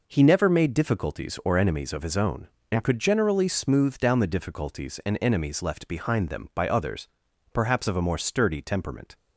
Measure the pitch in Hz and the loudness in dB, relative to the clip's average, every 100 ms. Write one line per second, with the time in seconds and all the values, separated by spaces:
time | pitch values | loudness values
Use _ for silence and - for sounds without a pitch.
0 | _ - 139 185 196 170 156 107 - 107 | _ 6 6 8 6 4 2 0 0 0
1 | 78 - 67 - - 90 98 76 67 76 | -2 -6 -10 -6 0 2 2 0 -4 -6
2 | 82 98 104 67 - _ _ 113 - 117 | -4 -2 -2 -4 -12 _ _ -2 0 0
3 | 196 220 214 196 185 - - 139 139 - | 0 2 2 0 0 -2 2 2 2 0
4 | 123 123 95 87 - 78 73 - 67 - | 0 2 2 -2 -6 -8 -8 -6 -10 -8
5 | 101 104 123 98 73 73 85 - - 82 | -4 -2 0 0 -2 -4 -6 -6 -8 -8
6 | - 113 85 60 - - 87 110 73 55 | -2 -2 -2 -6 -8 -4 0 0 -2 -8
7 | - _ _ _ _ 120 113 127 - 90 | -14 _ _ _ _ -2 0 0 -2 0
8 | 87 82 - - 107 76 - 98 82 58 | 0 -2 -4 0 0 0 -4 -6 -6 -12
9 | - - _ | -16 -20 _